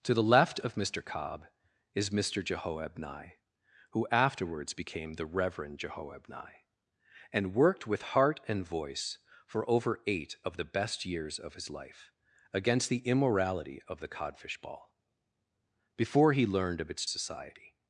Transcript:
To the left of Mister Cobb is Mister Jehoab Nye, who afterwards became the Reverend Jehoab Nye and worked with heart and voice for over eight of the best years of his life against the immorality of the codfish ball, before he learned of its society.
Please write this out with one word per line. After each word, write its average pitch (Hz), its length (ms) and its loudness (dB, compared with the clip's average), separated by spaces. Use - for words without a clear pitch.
To 123 100 4
the 113 80 6
left 123 380 8
of - 140 -4
Mister 98 280 -4
Cobb 76 420 -8
is 98 180 0
Mister 101 300 0
Jehoab 82 560 -4
Nye, 76 380 -10
who 113 200 0
afterwards 92 640 2
became 80 400 -8
the 80 140 -6
Reverend 82 500 -2
Jehoab 78 500 -10
Nye - 340 -16
and 98 220 -2
worked 165 320 4
with - 320 0
heart 143 300 4
and 98 180 -2
voice 78 540 -6
for - 240 -2
over 117 380 2
eight 90 360 -2
of 87 140 -4
the 85 80 -4
best 98 400 -4
years 82 320 -4
of 78 160 -10
his - 160 -12
life 69 420 -14
against 120 380 2
the 123 140 0
immorality 95 840 2
of 78 120 -8
the 78 80 -8
codfish - 520 -10
ball, - 360 -14
before 143 360 6
he 131 140 4
learned 92 340 2
of 78 80 -6
its - 180 -6
society. - 680 -10